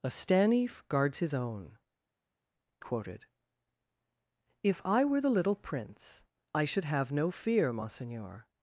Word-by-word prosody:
"'A 130 - -2
Stanief 220 - +3
guards 140 -1 +2
his 170 -4 -1
own'," 115 - -5 1.0
quoted. - - -7 1.4
"If 195 -3 +2
I 220 +8 +4
were 280 0 +2
the 280 -1 +2
little 200 -2 +3
prince, 135 - -10 0.3
I 155 0 +2
should 170 +7 0
have 140 -2 -1
no 150 +4 +1
fear, 215 - +1
monseigneur." 110 -2 -9
150 Hz, 125 wpm, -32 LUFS, 125-200 Hz, 1.4 s, I